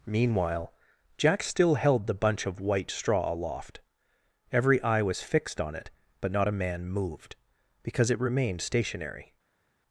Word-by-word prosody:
Meanwhile 100 -7 0 0.5
Jack - - +4
still 170 -4 +4
held 130 -6 +3
the 110 - 0
bunch 110 0 0
of 95 -1 -5
white 100 -1 -1
straw - - 0
aloft. 85 0 -7 0.7
Every 130 +2 +4
eye 110 -2 +2
was 95 -2 -1
fixed - - -1
on - - -6
it, - - -11 0.3
but 95 - -3
not 100 +1 +2
a - - +1
man 90 -3 -3
moved, 95 -4 -6 0.5
because 120 -1 +1
it 125 0 +1
remained 125 -8 0
stationary. 120 +2 -3
105 Hz, 150 wpm, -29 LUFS, 90-120 Hz, 0.7 s, Jack